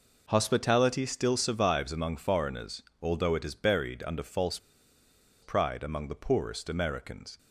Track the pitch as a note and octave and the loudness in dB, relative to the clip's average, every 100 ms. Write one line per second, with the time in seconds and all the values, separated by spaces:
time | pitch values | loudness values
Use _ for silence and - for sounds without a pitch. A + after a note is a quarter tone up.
0 | _ _ - G#2+ - A#2+ - A#2 B2+ C3 | _ _ 0 2 4 0 4 4 4 2
1 | C3 - B2 B2 - A2 G2 D2 C#2 D#2+ | -6 0 2 2 0 2 4 4 0 -4
2 | E2 D#2+ - F#2 C#2+ B1 G#1+ - _ _ | -4 -2 0 0 0 -6 -10 -14 _ _
3 | E2+ E2+ F2 D#2+ D2 - G#2+ F#2+ C2 B1+ | -2 0 2 0 -2 -2 2 2 -2 -8
4 | - E2 C#2+ - F2+ - _ _ _ _ | -6 -6 -4 -2 -2 -2 _ _ _ _
5 | _ _ _ _ - G#2 D2+ B1 D2 D2+ | _ _ _ _ -2 0 0 -2 -6 -6
6 | D2 D2 - B2 A#1+ - - E2+ E2+ C2 | -6 -8 0 0 0 -8 -6 -2 -2 -4
7 | - G1+ - - _ | -10 -14 -14 -20 _